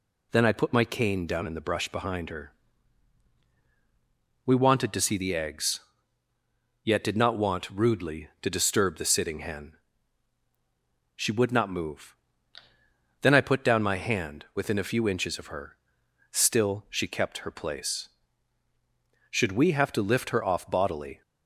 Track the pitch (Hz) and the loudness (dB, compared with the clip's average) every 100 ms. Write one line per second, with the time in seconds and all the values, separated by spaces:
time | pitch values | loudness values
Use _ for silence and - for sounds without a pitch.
0 | _ _ _ 117 117 107 - 123 113 - | _ _ _ 4 4 2 2 2 2 0
1 | 107 98 85 85 85 80 78 85 - 85 | 0 0 -2 -2 -4 -6 -4 -4 -4 -6
2 | 92 92 82 80 76 _ _ _ _ _ | -6 -6 -6 -10 -14 _ _ _ _ _
3 | _ _ _ _ _ _ _ _ _ _ | _ _ _ _ _ _ _ _ _ _
4 | _ _ _ _ - 127 131 131 113 101 | _ _ _ _ 2 6 6 4 2 -2
5 | - 101 92 85 78 76 - - _ _ | -2 -2 -2 -2 -4 -4 -4 -4 _ _
6 | _ _ _ _ _ _ _ _ - 104 | _ _ _ _ _ _ _ _ 0 0
7 | - 104 120 113 104 90 - 95 117 107 | 2 2 2 2 0 0 -6 0 0 0
8 | 85 78 78 _ 98 87 - 113 95 78 | -4 -10 -12 _ -6 -2 0 2 2 0
9 | - - 85 78 80 76 73 _ _ _ | 0 0 0 -6 -10 -10 -14 _ _ _
10 | _ _ _ _ _ _ _ _ _ _ | _ _ _ _ _ _ _ _ _ _
11 | _ - - 107 123 123 101 90 78 71 | _ -6 -4 0 2 2 0 -4 -6 -8
12 | - _ _ _ _ - - _ _ _ | -18 _ _ _ _ -20 -20 _ _ _
13 | _ _ 131 139 - 135 127 113 104 95 | _ _ 4 6 4 0 4 2 2 -2
14 | 117 104 78 76 - - 95 101 92 117 | -2 -2 -4 -10 -8 -6 -2 -2 0 0
15 | 110 92 87 - - 76 69 _ _ _ | 0 -2 -4 -6 -10 -12 -12 _ _ _
16 | _ _ _ - - 120 101 101 _ - | _ _ _ 0 2 4 2 0 _ -6
17 | 92 - 95 - - - 80 69 - - | -4 -2 -4 -4 -12 -8 -8 -6 -6 -8
18 | - _ _ _ _ _ _ _ _ _ | -10 _ _ _ _ _ _ _ _ _
19 | _ _ _ - 110 95 175 143 139 - | _ _ _ 0 0 4 2 4 0 0
20 | 98 127 - 120 104 87 - 92 98 78 | 2 0 2 -2 0 -2 0 0 0 -2
21 | 71 - _ _ | -10 -14 _ _